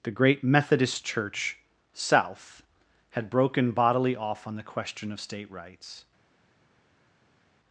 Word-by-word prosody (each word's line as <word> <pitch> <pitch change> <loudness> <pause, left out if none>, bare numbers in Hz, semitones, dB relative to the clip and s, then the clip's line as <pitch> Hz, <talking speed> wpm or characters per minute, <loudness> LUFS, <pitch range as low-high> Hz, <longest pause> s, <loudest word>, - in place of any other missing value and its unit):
The 115 - -5
great 130 +5 +4
Methodist 145 -1 +3
Church, 100 -4 -3 0.4
South, - - 0 0.5
had 115 -4 -6
broken 130 0 +2
bodily 120 +2 +3
off 105 -2 -7
on 110 - -8
the 110 - -10
question 110 -2 -8
of 105 0 -10
State 105 -2 -11
Rights. 85 -8 -16
115 Hz, 115 wpm, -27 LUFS, 105-130 Hz, 0.5 s, great